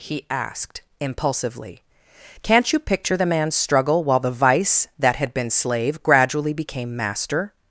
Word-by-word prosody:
he - - -8
asked, - - -6 0.2
impulsively. 130 -3 -5 0.6
"Can't 235 +6 +4
you 310 - +3
picture 195 - -1
the 185 0 0
man's 160 -3 0
struggle 150 +5 +2
while 130 -3 +2
the 125 0 -3
vice 130 +9 +3
that 130 -4 +3
had 140 -4 -4
been 125 -3 -3
slave 120 +6 -1
gradually 150 +3 +4
became 130 -6 -8
master?" 120 - -3
140 Hz, 150 wpm, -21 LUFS, 125-160 Hz, 0.6 s, Can't